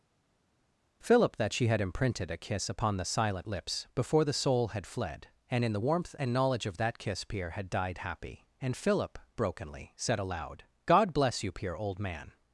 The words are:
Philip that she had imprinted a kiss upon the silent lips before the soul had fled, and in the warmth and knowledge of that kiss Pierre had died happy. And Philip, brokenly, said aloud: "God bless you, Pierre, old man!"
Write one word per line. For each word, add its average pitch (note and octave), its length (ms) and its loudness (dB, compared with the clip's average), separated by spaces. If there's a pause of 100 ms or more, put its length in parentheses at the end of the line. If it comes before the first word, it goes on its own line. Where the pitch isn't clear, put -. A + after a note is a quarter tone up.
(1000)
Philip A3+ 360 6
that G#2 160 0
she A#2+ 120 2
had A2 160 4
imprinted G2 480 0
a E2+ 80 -4
kiss - 320 -4
upon G2+ 280 0
the F2+ 80 -2
silent G#2 420 0
lips - 480 -6
before D#3 280 4
the C#3+ 100 0
soul B2 360 2
had G2 160 -6
fled, - 420 -6 (220)
and A#2+ 140 2
in A2+ 80 2
the G#2 80 0
warmth D#3 420 0
and B2 140 0
knowledge C3 320 2
of G2 100 -4
that A2+ 220 0
kiss - 260 -4
Pierre F2+ 280 -4
had F#2+ 180 -8
died F#2 300 -2
happy. - 460 -8 (140)
And B2+ 160 -2
Philip, F#3 420 0 (200)
brokenly, - 580 -4
said G#2+ 240 0
aloud: E2+ 460 -6 (200)
"God F#3 280 6
bless C3+ 280 2
you, A#2+ 120 -4
Pierre, F2 240 -4
old G2 220 -4
man!" E2 340 -6 (200)